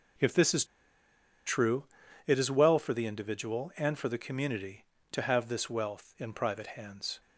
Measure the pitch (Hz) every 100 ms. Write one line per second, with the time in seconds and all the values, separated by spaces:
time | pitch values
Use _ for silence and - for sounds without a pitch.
0 | _ _ 131 - 165 151 - _ _ _
1 | _ _ _ _ - - 113 127 - -
2 | - - - 135 131 135 156 160 - 120
3 | 113 104 104 104 113 117 156 - 151 147
4 | 123 120 - 131 143 110 98 98 _ _
5 | _ - 123 123 117 120 - 117 107 101
6 | - _ 113 104 113 101 107 - 104 98
7 | - - _